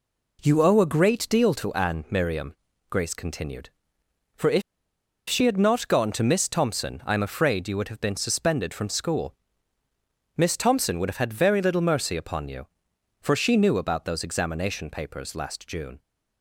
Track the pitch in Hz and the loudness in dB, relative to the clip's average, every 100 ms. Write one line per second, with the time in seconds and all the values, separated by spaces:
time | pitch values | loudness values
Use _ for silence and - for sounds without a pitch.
0 | _ _ _ _ 147 151 160 214 170 151 | _ _ _ _ 2 6 6 6 4 4
1 | 190 233 - 220 233 147 104 - 90 80 | 4 2 0 4 4 2 -4 -2 -2 -2
2 | - 98 85 80 71 - _ _ _ 98 | -2 -2 0 -2 -8 -14 _ _ _ -4
3 | 85 - 87 - 76 64 - _ _ _ | -4 -6 -8 -6 -8 -8 -14 _ _ _
4 | _ _ _ _ 156 156 - _ _ _ | _ _ _ _ 2 2 -2 _ _ _
5 | _ _ - - 247 190 208 240 - 147 | _ _ -6 2 2 4 2 2 2 0
6 | 110 101 117 180 - 175 127 - 67 62 | 0 0 2 2 0 0 -2 -2 -6 -8
7 | - 104 101 - 156 98 92 98 101 110 | -2 -2 -2 0 0 0 -2 -4 -4 -4
8 | 107 98 - - 165 151 85 - 104 - | -4 -4 -4 -2 0 0 -4 -6 -6 -4
9 | - 147 67 _ _ _ _ _ _ _ | -2 -4 -4 _ _ _ _ _ _ _
10 | _ _ _ - 170 - 233 262 - 87 | _ _ _ 0 0 2 2 2 0 -2
11 | 92 - 120 110 180 202 185 175 170 147 | -2 -2 -6 2 2 4 2 2 2 0
12 | - 82 - 78 71 65 65 _ _ _ | -2 -6 -4 -8 -6 -12 -14 _ _ _
13 | _ _ - 143 - 233 202 107 85 80 | _ _ 0 2 4 4 4 2 0 -4
14 | - 82 82 - 85 80 98 - 78 - | -4 -6 -4 -2 -2 -2 -4 -4 -8 -8
15 | 76 71 67 82 71 - - 87 69 67 | -10 -10 -10 -8 -8 -10 -10 -8 -8 -14
16 | _ _ _ _ | _ _ _ _